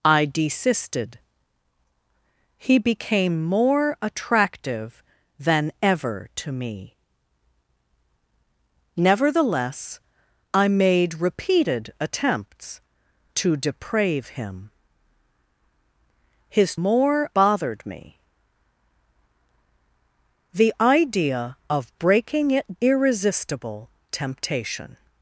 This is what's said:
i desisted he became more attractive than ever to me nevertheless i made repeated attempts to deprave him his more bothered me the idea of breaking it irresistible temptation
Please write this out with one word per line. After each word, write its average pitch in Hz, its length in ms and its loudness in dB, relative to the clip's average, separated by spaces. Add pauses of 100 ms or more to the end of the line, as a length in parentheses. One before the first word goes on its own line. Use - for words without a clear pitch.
i 151 220 4
desisted 151 920 -4 (1400)
he 262 220 4
became 190 640 0
more 262 580 0
attractive 139 1000 -2 (360)
than 151 320 2 (100)
ever 143 540 -2
to - 160 -10
me 120 440 -8 (2000)
nevertheless 196 1000 0 (540)
i 196 140 4
made 180 540 2
repeated 180 760 -2
attempts - 840 -6 (540)
to 170 200 2
deprave 151 800 -4
him 101 340 -10 (1800)
his 202 280 2
more 262 580 0
bothered 190 500 2
me - 340 -14 (2250)
the 220 300 2
idea 196 760 2 (120)
of 143 280 -4
breaking 254 540 2
it 262 300 -2
irresistible 202 1120 -2 (200)
temptation 131 840 -8 (240)